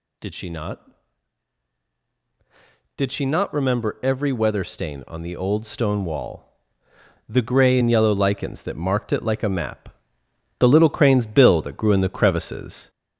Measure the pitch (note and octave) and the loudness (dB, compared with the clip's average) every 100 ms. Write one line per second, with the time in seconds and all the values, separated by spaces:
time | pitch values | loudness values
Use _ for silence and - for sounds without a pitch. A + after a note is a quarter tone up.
0 | _ _ G#2 - F2+ E2 D#2+ - _ _ | _ _ -12 -10 -8 -8 -8 -10 _ _
1 | _ _ _ _ _ _ _ _ _ _ | _ _ _ _ _ _ _ _ _ _
2 | _ _ _ _ _ _ _ _ _ - | _ _ _ _ _ _ _ _ _ -6
3 | C3+ - C3+ D#3 G3 D3+ C3+ B2 A2 - | -4 -2 -2 -2 -2 -2 0 0 -2 -2
4 | C3 C3 C#3+ B2 A2 G2+ F2+ - E2 C#2 | -2 -2 -2 0 0 0 -6 -6 -6 -6
5 | - E2 E2+ F2 F#2+ G#2+ A2 - A2 G#2 | -10 -10 -8 -4 -2 -2 -4 -4 -2 -2
6 | F2+ D2+ A1+ G#1 _ _ _ _ _ _ | -2 -4 -6 -12 _ _ _ _ _ _
7 | _ _ - A#2 A2+ B2+ C3 B2+ A#2 A#2 | _ _ -2 -2 0 2 4 4 2 4
8 | A2 G2+ G2 G2+ A#1+ G#1+ - A#1+ F#2 G#2 | 2 2 0 0 -6 -8 -10 -6 -2 -2
9 | - D3 - A2 G#2 F#2 C#2+ - - _ | -2 -4 -2 -2 -2 -2 -4 -10 -20 _
10 | _ _ _ _ _ _ B2 D3+ D#3+ - | _ _ _ _ _ _ 4 6 4 4
11 | C#3 C3 A2 G#2+ B2 E2+ C#2+ - G#2+ G2 | 4 4 2 6 6 6 -2 -2 0 2
12 | F#2+ - G#2 E2 - G#1+ G1+ - - _ | 0 2 2 2 -4 -10 -10 -16 -20 _
13 | _ | _